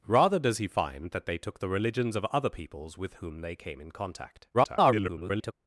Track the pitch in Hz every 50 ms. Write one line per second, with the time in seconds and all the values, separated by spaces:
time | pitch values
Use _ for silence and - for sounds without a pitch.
0 | _ - 107 123 165 190 196 175 135 123 110 110 107 92 - 101 82 71 67 69
1 | 80 87 - 92 - - 85 85 - 104 - - - 92 95 98 107 117 113 127
2 | 123 117 104 107 95 - - 143 135 117 - - 80 - - 73 76 80 - 90
3 | 95 92 - - - 85 78 80 82 85 90 - - 87 73 67 73 80 - -
4 | 101 92 87 - - - _ - - _ _ 113 139 - - - 180 139 117 107
5 | 98 87 85 78 82 92 98 107 - 113 - _ _